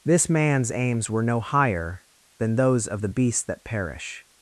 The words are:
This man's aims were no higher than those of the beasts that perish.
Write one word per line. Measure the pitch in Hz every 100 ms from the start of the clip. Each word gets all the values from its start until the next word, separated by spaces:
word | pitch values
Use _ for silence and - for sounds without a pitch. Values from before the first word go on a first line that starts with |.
This | 143 165 -
man's | 160 151 139 117
aims | 117 123 117 110
were | 110
no | 117 117
higher | 107 143 135 90 82 92 _ _ _ _
than | 113
those | 113 131 123 107
of | 101
the | 104
beasts | 95 123 113
that | - 90
perish. | - 113 87 - - - _ _